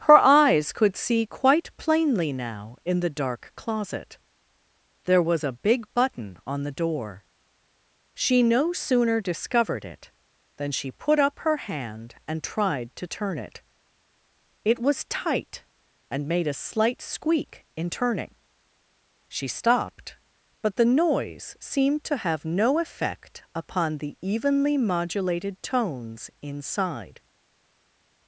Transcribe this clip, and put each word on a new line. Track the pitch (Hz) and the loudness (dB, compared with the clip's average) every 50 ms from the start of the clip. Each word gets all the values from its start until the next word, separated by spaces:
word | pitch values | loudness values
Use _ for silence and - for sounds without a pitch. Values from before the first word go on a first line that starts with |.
| - | 10
Her | - 302 | 10 8
eyes | 277 - 269 285 302 302 269 185 151 151 - - | 10 10 8 8 8 6 6 4 2 0 -2 0
could | - 220 202 190 | 2 2 2 2
see | - - - 233 226 226 | -2 -2 0 0 0 0
quite | - - - - 262 285 339 - - _ | -2 -4 2 4 4 4 4 0 -6 _
plainly | - - 320 311 320 330 302 254 185 165 151 135 | -6 0 0 2 2 4 2 2 2 0 -2 -2
now | 127 123 117 110 104 104 110 120 _ _ | -4 -4 -6 -6 -8 -10 -12 -14 _ _
in | 175 180 180 | -2 0 0
the | 175 170 | 0 -2
dark | 143 - 139 127 123 - - - _ | -2 -2 -2 -2 -2 -6 -10 -20 _
closet. | - - - 220 214 208 - - 104 73 _ - _ _ _ _ _ _ _ _ _ _ _ _ _ _ _ _ _ _ | -10 -6 -4 -4 -4 -4 -6 -6 -10 -10 _ -20 _ _ _ _ _ _ _ _ _ _ _ _ _ _ _ _ _ _
There | - 185 180 | 4 4 4
was | 165 165 170 156 - | 4 2 0 0 0
a | 139 120 | -4 -6
big | - - 202 240 247 220 _ _ | -2 2 2 2 2 0 _ _
button | 240 254 262 _ - 110 98 92 - _ | 0 0 0 _ -8 -10 -10 -12 -12 _
on | - 139 143 143 | -6 -4 -4 -4
the | 147 | -6
door. | 139 - 170 165 160 143 113 107 95 101 _ _ _ _ _ _ _ _ _ _ _ _ _ _ _ _ _ _ _ | -4 -2 -2 -2 -2 -2 -4 -6 -8 -14 _ _ _ _ _ _ _ _ _ _ _ _ _ _ _ _ _ _ _
She | - - - 254 247 | -6 -2 2 4 4
no | 240 233 226 247 302 339 349 | 4 4 4 4 2 0 -2
sooner | - - - 262 247 240 226 226 226 | -4 -2 2 2 2 4 2 0 0
discovered | 202 190 170 - - - - 233 226 - 143 110 - | -2 -4 -6 -6 -6 0 0 0 2 0 -2 -6 -6
it | 92 76 _ - - _ _ _ _ _ _ _ _ _ | -10 -12 _ -20 -20 _ _ _ _ _ _ _ _ _
than | - 143 143 | -6 -4 -4
she | 135 - - 135 | -4 -4 -6 -8
put | - _ - - 302 294 | -10 _ 2 2 4 4
up | 277 285 _ - | 4 0 _ -2
her | - 320 311 | 0 0 0
hand | 285 - - 175 143 127 110 107 110 113 120 - - _ | 0 -2 -6 -4 -4 -4 -6 -8 -10 -12 -14 -16 -16 _
and | - 156 160 | -6 -6 -6
tried | - - - 220 208 190 151 131 120 120 _ | -6 -6 -2 0 0 0 0 -2 -4 -8 _
to | - - | -12 -10
turn | - - - 214 196 175 | -10 -6 -4 -4 -4 -4
it. | 135 101 - _ - _ _ _ _ _ _ _ _ _ _ _ _ _ _ _ _ _ _ _ _ _ | -4 -8 -10 _ -18 _ _ _ _ _ _ _ _ _ _ _ _ _ _ _ _ _ _ _ _ _
It | 214 233 226 | 0 2 2
was | 233 277 285 - - | 2 0 0 0 -4
tight | _ - - - 339 269 160 - _ - - _ _ _ _ _ _ _ _ _ _ | _ -8 -4 -2 0 -2 -2 -4 _ -18 -18 _ _ _ _ _ _ _ _ _ _
and | 123 143 143 | -6 -4 -2
made | 147 170 180 165 | -2 -2 0 0
a | 151 139 - - | -2 -4 -4 -10
slight | - - 220 214 233 254 - | -6 -2 0 0 0 0 -4
squeak | - - - - - 302 339 277 - _ - - _ _ _ | -12 -12 -12 -4 0 0 0 0 0 _ -12 -20 _ _ _
in | - 170 175 | -6 -6 -6
turning. | - - 247 247 226 156 104 - _ _ _ _ _ _ _ _ _ _ _ _ _ _ _ _ _ _ _ | -4 -2 -2 -2 -2 -2 -6 -8 _ _ _ _ _ _ _ _ _ _ _ _ _ _ _ _ _ _ _
She | _ - - 139 | _ -10 -8 -6
stopped | 127 - - - 233 247 226 120 90 _ - - - - _ _ _ _ _ _ _ _ _ - | -6 -8 -2 2 2 2 2 0 -4 _ -16 -18 -18 -18 _ _ _ _ _ _ _ _ _ -4
but | 214 - | -2 2
the | - 233 | 2 4
noise | 233 247 285 339 339 254 151 117 90 82 73 - - - _ | 4 4 4 4 2 2 0 -2 -4 -8 -12 -16 -18 -18 _
seemed | - - - 277 269 277 294 302 _ | -16 -6 0 0 2 2 0 -2 _
to | - 294 | -4 -4
have | 233 - 180 160 156 - | -2 0 -2 -2 -2 -2
no | 160 165 185 214 247 285 | -2 0 2 2 2 2
effect | 320 330 - - - 156 110 87 _ - - _ - - _ _ | 2 -2 -4 -4 -4 -4 -4 -4 _ -14 -20 _ -20 -20 _ _
upon | 165 - - - 185 165 156 156 | -10 -10 -4 -2 0 0 0 -2
the | 143 151 147 - _ | -4 -6 -8 -8 _
evenly | - 190 208 226 254 285 277 277 277 294 294 | -4 -2 -2 0 0 0 2 2 2 2 2
modulated | 285 240 202 180 170 175 175 - 202 190 180 175 175 196 202 190 _ - | 2 2 2 0 0 -2 -2 -2 -2 0 0 -2 -2 -4 -6 -8 _ -8
tones | - - 254 233 185 139 123 117 113 113 113 - - _ _ - | -2 0 0 0 0 -2 -6 -8 -10 -10 -12 -14 -18 _ _ -10
inside. | 143 139 143 139 - - - 190 180 147 120 95 76 - - _ _ _ _ _ _ _ _ _ _ _ _ _ _ _ _ _ _ _ _ _ | -8 -8 -8 -8 -6 -4 -2 -2 -2 -4 -6 -8 -12 -16 -20 _ _ _ _ _ _ _ _ _ _ _ _ _ _ _ _ _ _ _ _ _